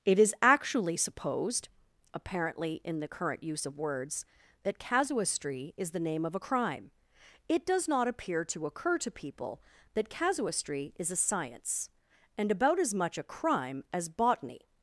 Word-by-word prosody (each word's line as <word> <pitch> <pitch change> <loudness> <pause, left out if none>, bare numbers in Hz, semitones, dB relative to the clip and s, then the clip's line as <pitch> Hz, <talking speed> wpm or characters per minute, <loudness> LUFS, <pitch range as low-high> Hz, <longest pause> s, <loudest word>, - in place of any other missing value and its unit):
It 195 -1 +6
is 215 -1 +9
actually 240 - +6
supposed, - - 0 0.4
apparently 165 -2 -4
in 165 -2 -4
the 150 - -5
current 170 +1 -4
use 155 -2 -3
of 140 +1 -10
words, 145 -2 -3 0.4
that 200 +1 -2
casuistry 195 - +1
is 190 -4 -4
the 185 - -4
name 160 -1 -1
of 165 - -4
a 195 - -2
crime; 250 +1 -1 0.6
it 335 +3 +2
does 370 -3 +2
not 255 -4 +3
appear 180 -9 -2
to 165 -1 -4
occur 340 - 0
to - - -3
people - - -10 0.3
that 215 0 0
casuistry 165 - -1
is 180 -1 -2
a 185 - -4
science, - - +1 0.5
and 210 0 0
about 270 - +4
as 290 - +2
much 170 -3 -1
a 155 - -5
crime 135 - -1
as 175 -1 -1
botany. 230 +9 0
180 Hz, 160 wpm, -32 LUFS, 160-245 Hz, 0.6 s, is